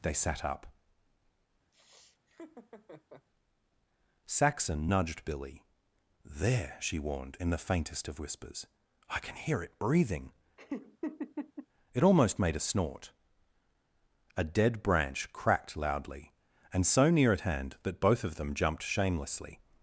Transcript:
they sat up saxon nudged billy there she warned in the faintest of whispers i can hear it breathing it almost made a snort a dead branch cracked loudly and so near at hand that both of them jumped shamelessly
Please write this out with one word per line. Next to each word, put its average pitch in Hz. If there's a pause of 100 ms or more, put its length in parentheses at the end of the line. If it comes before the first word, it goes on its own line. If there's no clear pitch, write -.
they 80
sat 78
up 69 (3500)
saxon 87
nudged 90
billy 69 (600)
there 90
she -
warned 69
in 85
the 85
faintest 80
of 73
whispers - (420)
i -
can -
hear 139
it -
breathing 101 (1600)
it 123
almost 165
made 85
a 76
snort - (1300)
a 90
dead 107
branch 78
cracked -
loudly 71 (400)
and 92
so 139
near 139
at 85
hand 69
that 92
both 107
of 80
them 73
jumped 80
shamelessly - (220)